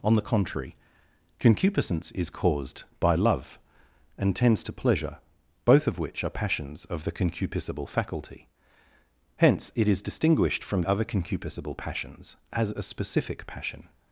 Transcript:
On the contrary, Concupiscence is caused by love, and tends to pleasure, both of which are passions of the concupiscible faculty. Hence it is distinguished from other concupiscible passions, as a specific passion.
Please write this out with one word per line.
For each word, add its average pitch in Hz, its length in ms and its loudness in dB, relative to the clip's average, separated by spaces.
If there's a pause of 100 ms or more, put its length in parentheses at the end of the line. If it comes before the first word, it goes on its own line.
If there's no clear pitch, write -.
On 113 120 6
the 107 60 4
contrary, 85 540 -2 (640)
Concupiscence 113 680 2
is 90 180 -2
caused 73 540 -2 (160)
by 85 160 4
love, 87 420 0 (580)
and 98 200 0
tends 117 260 4
to - 100 -4
pleasure, 78 460 0 (480)
both 143 220 6
of 92 100 -2
which - 260 -4
are 87 60 -2
passions 78 560 -4
of 80 180 -6
the 90 80 -2
concupiscible 82 760 -2
faculty. - 580 -6 (880)
Hence 143 380 4
it 107 120 2
is 101 160 2
distinguished 113 600 2
from 92 220 0
other 101 180 0
concupiscible 80 720 -4
passions, - 640 -10 (120)
as 110 220 -2
a 104 100 -6
specific - 640 -4
passion. - 440 -12 (220)